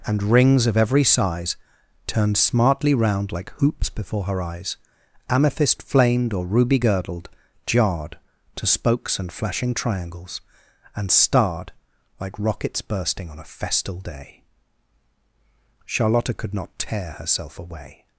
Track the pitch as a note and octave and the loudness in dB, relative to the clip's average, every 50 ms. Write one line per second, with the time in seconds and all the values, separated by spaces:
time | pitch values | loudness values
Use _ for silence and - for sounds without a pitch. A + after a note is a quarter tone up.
0 | - - G#2+ G2+ G2+ G#2 A#2 B2 B2+ C3 C3+ C3 A#2 B2 G2 A2 A2 G#2+ C3 D3 | -2 0 0 0 2 6 6 8 8 8 6 6 4 4 4 4 2 4 4 2
1 | C#3 - - - G#2+ F#2 E2+ F2 F2 - - - - _ _ _ _ _ _ _ | 4 4 2 2 2 0 -2 -4 -6 -6 -8 -10 -12 _ _ _ _ _ _ _
2 | _ - - A2+ G#2 G#2 G#2 - - - - A#2+ A#2 C3 C#3 - - D3 C#3+ A#2+ | _ -4 0 0 2 2 2 2 0 2 2 4 4 4 2 2 2 0 2 2
3 | A2+ G#2+ G2+ G2 G2+ G2 F2 F2 F#2 - - - C#3 D3 - - - - - - | 2 2 2 0 -2 -4 -6 -8 -8 -10 -2 2 2 2 2 0 -2 -2 -2 -6
4 | G2+ - - G#2 F#2 G2+ G2 F#2 F2+ E2+ E2+ F2 F2 - - _ _ _ _ _ | -6 -4 -4 -4 -2 -2 -2 -2 -4 -4 -6 -8 -8 -10 -10 _ _ _ _ _
5 | _ _ _ - _ - B2 C3 D3 D3 - - D3+ C3 - - - - - C3+ | _ _ _ -20 _ 0 2 2 2 2 2 2 0 0 0 -4 -6 0 2 4
6 | B2+ A#2+ A#2+ B2 B2 A#2 G#2 F#2 F2+ F2 G2+ A#2+ B2 B2 C3+ B2 A#2+ A2+ G2+ F#2 | 4 4 2 0 0 -2 -2 -4 -2 0 2 2 4 4 2 2 2 2 2 0
7 | F2 - F2 F2 - - - _ _ _ _ _ _ - - A#2+ A2+ G2+ F2+ D#2+ | -2 -4 -8 -10 -10 -14 -20 _ _ _ _ _ _ 0 2 2 4 4 2 -2
8 | D2+ D2+ - - _ _ _ _ _ _ _ - - - - - - B2 A2+ B2 | -6 -10 -12 -18 _ _ _ _ _ _ _ -6 -2 -2 -2 0 2 0 0 0
9 | _ - - - F#2 F2 - - A#2 G2 - - B2 B2 A#2+ - - B2 G2+ F#2 | _ -8 -6 -6 -6 -8 -6 -6 -6 -6 -4 -4 -2 -2 -2 -2 -2 -2 -2 -2
10 | F2 E2+ E2 E2+ F2+ F#2 - - _ _ _ _ _ _ _ _ _ - _ - | -4 -6 -10 -12 -12 -12 -14 -14 _ _ _ _ _ _ _ _ _ -12 _ -6
11 | G#2 F#2+ - - - - - C3 A2 F#2+ E2 E2+ F2+ - - _ _ _ _ _ | -2 2 2 2 2 4 4 4 4 2 0 -6 -10 -12 -16 _ _ _ _ _
12 | _ _ _ _ F#2+ F#2+ G2 - G2+ G#2+ G#2 - - - - - - _ G#2+ G2 | _ _ _ _ -8 -8 -6 -2 -2 -2 -2 -2 -4 -6 -6 -6 -6 _ -4 -4
13 | F2 - - - F#2 E2 D2 - - - - - - F#2 - - - - F2+ F2+ | -2 -4 -6 -6 -8 -10 -12 -14 -16 -16 -8 -8 -4 -2 -2 -2 -2 -4 -8 -8
14 | F#2 - D2+ C#2 C#2 - - _ _ _ _ _ _ _ _ _ _ _ _ _ | -10 -10 -12 -12 -16 -18 -20 _ _ _ _ _ _ _ _ _ _ _ _ _
15 | _ _ _ _ _ _ _ _ _ _ _ _ _ _ _ _ _ - - - | _ _ _ _ _ _ _ _ _ _ _ _ _ _ _ _ _ -8 -2 0
16 | A2+ A2 A2+ A#2+ - - A2 - - G2+ G2 G2+ F2 - _ - - - A#2 G#2 | 2 4 2 2 0 0 -4 -4 -4 -4 -4 -4 -6 -6 _ -10 -6 -4 -4 -4
17 | F#2 E2 D#2 - - - - - E2 D2 - - E2+ E2+ E2 D#2+ D#2+ - - _ | -4 -6 -10 -8 -4 -4 -4 -4 -4 -10 -12 -14 -12 -12 -12 -12 -12 -16 -20 _
18 | _ _ _ | _ _ _